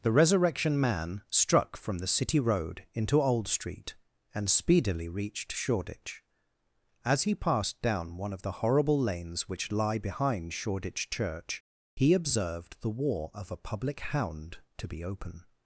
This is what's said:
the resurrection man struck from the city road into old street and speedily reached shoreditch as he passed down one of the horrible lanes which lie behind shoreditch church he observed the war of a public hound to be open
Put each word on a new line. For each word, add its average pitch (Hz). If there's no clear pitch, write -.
the 117
resurrection 160
man 98
struck -
from 95
the 92
city -
road 98
into 117
old 120
street -
and 104
speedily 101
reached 101
shoreditch -
as 135
he 208
passed -
down 87
one 98
of 92
the -
horrible 143
lanes 87
which -
lie 107
behind 98
shoreditch -
church 87
he 143
observed 110
the 113
war 110
of 101
a 110
public 127
hound 82
to -
be 80
open 87